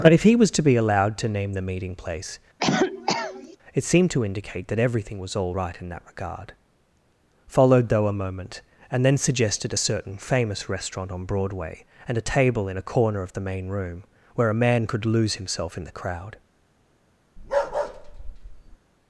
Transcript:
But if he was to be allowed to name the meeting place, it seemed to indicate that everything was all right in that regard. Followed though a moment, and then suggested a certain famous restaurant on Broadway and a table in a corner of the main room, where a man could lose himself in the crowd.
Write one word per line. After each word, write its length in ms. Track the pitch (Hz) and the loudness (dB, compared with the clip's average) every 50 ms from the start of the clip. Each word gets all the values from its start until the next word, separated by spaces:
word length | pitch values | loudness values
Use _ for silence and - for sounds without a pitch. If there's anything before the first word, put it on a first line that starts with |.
But 120 | - - 165 | 10 8 8
if 100 | 156 - | 10 8
he 120 | 208 233 | 6 8
was 140 | 240 226 180 | 8 6 4
to 120 | - - 156 | 4 2 4
be 120 | 147 123 | 4 4
allowed 440 | 117 113 110 104 98 98 107 110 - | 4 4 4 4 4 4 2 0 -2
to 100 | - 113 | -4 -2
name 240 | 104 101 101 101 98 | -2 -2 -4 -4 -4
the 80 | 95 | -4
meeting 340 | 92 92 92 92 98 92 90 | -4 -4 -6 -6 -6 -8 -10
place, 440 | - - 92 82 80 - - - - _ _ _ _ - - - - 359 - - - - - - - - - 381 381 - - - _ _ - | -10 -10 -8 -8 -8 -10 -12 -14 -16 _ _ _ _ 0 0 2 2 0 0 -2 -6 -4 -4 -2 -2 -4 -8 -10 -14 -18 -20 -20 _ _ -6
it 100 | _ 139 | _ -4
seemed 280 | - - - 170 185 170 | 0 4 4 4 4 4
to 140 | - 139 113 | 2 -2 -2
indicate 440 | 98 95 104 - - - 95 87 - | -2 -4 -8 -10 -8 -10 -10 -6 -4
that 100 | 104 110 | 0 0
everything 380 | 117 127 117 117 101 - 110 | 0 2 0 -2 -4 -6 -10
was 180 | 98 92 92 - | -10 -10 -6 -4
all 200 | 107 92 90 | -4 -2 -2
right 280 | 90 95 90 85 85 - | -2 -4 -4 -6 -8 -12
in 100 | 90 87 | -12 -12
that 120 | 85 85 _ | -12 -12 _
regard. 460 | - _ - 92 85 85 85 90 - - _ _ _ _ _ _ _ _ _ _ _ _ _ _ _ _ _ _ | -18 _ -10 -10 -10 -10 -12 -14 -18 -20 _ _ _ _ _ _ _ _ _ _ _ _ _ _ _ _ _ _
Followed 440 | - - 143 131 131 131 123 120 107 | 0 4 6 8 8 8 6 6 4
though 180 | 120 107 107 | 2 2 2
a 140 | 104 101 101 | 0 0 -2
moment, 400 | 95 95 92 95 92 104 - - _ _ _ _ - - | -4 -6 -6 -10 -12 -12 -14 -18 _ _ _ _ -12 -4
and 160 | - 123 127 | 0 2 4
then 120 | 135 143 | 4 4
suggested 540 | 135 - - 131 120 117 104 - - - 113 | 4 2 0 2 2 2 0 0 -4 -4 -4
a 60 | 107 | -2
certain 420 | - - - 113 95 - 98 98 | -2 -2 -2 -2 -4 -4 -8 -12
famous 520 | 98 - - 135 127 120 107 98 - - - | -12 -4 0 0 0 2 0 -4 -6 -6 -6
restaurant 420 | 98 90 - - - 95 95 95 | -6 -6 -6 -8 -8 -8 -8 -8
on 140 | 92 90 92 | -8 -10 -6
Broadway 600 | 92 101 98 95 95 95 92 82 82 85 - - _ _ - - | -4 -2 -2 -2 -2 -4 -6 -8 -10 -12 -16 -20 _ _ -16 -8
and 100 | - 123 | -4 -4
a 120 | 113 - - | -4 -2 0
table 400 | - 143 131 127 120 113 98 95 | 2 4 4 4 2 0 -2 -2
in 80 | 92 | -6
a 60 | 92 - | -6 -8
corner 380 | - - 131 113 110 107 101 | -2 2 2 2 2 0 -2
of 120 | 92 92 - | -6 -6 -8
the 80 | 104 | -6
main 260 | 98 95 95 95 92 | -6 -4 -4 -6 -6
room, 380 | 92 98 101 95 87 85 87 - _ _ _ _ _ _ | -4 -4 -4 -6 -6 -8 -12 -16 _ _ _ _ _ _
where 140 | - 120 110 | 0 2 2
a 60 | 107 | 2
man 320 | 113 123 120 120 120 113 | 2 4 4 4 2 0
could 180 | - - 110 104 | 0 -2 -2 0
lose 300 | 113 110 113 110 104 - | 2 2 4 2 2 -2
himself 420 | - 95 - - - 85 85 - | -4 -6 -8 -6 -6 -6 -6 -6
in 60 | 101 82 | -10 -12
the 80 | - | -10
crowd. 460 | - - - 98 87 85 87 104 - - _ _ _ _ _ _ _ _ _ _ _ _ _ _ _ _ _ _ _ - - - - 571 - - - - - - - - - - - - - - - - - - - - - - - _ _ _ _ _ _ | -12 -8 -8 -6 -8 -8 -10 -14 -16 -20 _ _ _ _ _ _ _ _ _ _ _ _ _ _ _ _ _ _ _ -18 -8 0 0 0 0 0 -2 -4 -4 -4 -8 -16 -16 -16 -14 -10 -10 -10 -10 -10 -16 -16 -16 -16 -18 -20 -20 _ _ _ _ _ _